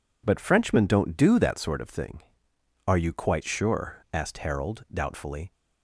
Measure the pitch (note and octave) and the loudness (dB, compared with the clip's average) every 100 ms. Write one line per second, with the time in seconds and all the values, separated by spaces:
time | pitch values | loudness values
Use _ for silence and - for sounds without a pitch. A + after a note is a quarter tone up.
0 | _ _ - G2 - F#3+ - - G2 G2+ | _ _ 0 0 4 2 4 2 4 2
1 | D#2 E2 E3+ A#3 D#2 - - C#2+ - - | 2 4 4 6 2 -2 -6 -6 -6 -8
2 | A#1 - _ _ _ _ _ _ - F#2 | -8 -12 _ _ _ _ _ _ 0 2
3 | E2 - - E2 - - G#2 G#2+ - - | 2 -2 -2 -2 -2 -2 -2 -2 -6 -14
4 | _ D#2+ D2+ - D#2+ C#2+ D2 A2 - F2 | _ -6 -6 -8 -6 -4 -4 -8 -10 -6
5 | C#2+ - D2 D2 F2+ _ _ _ | -6 -8 -10 -10 -12 _ _ _